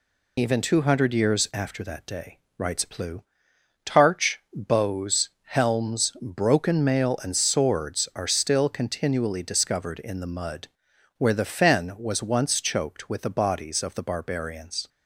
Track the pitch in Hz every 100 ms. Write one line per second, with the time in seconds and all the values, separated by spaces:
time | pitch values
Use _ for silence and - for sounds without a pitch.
0 | _ _ _ - 117 123 - 165 143 135
1 | 127 120 107 107 - - 95 - 95 78
2 | - 90 - - _ - 90 87 - -
3 | 90 82 _ _ _ _ _ _ - 151
4 | 147 185 - - _ - 101 113 104 95
5 | 101 - - _ - 139 120 113 113 113
6 | - - 104 90 104 151 175 165 139 135
7 | 127 127 92 90 - 143 135 90 73 -
8 | - - 87 - - 139 143 - 120 -
9 | 147 131 113 92 87 98 - 92 87 80
10 | - 95 90 87 85 78 - _ _ _
11 | _ _ 120 104 104 - 175 110 87 101
12 | 117 101 107 120 143 - - 104 76 -
13 | - 104 110 113 101 90 78 - 92 -
14 | 92 87 85 90 80 80 82 - - _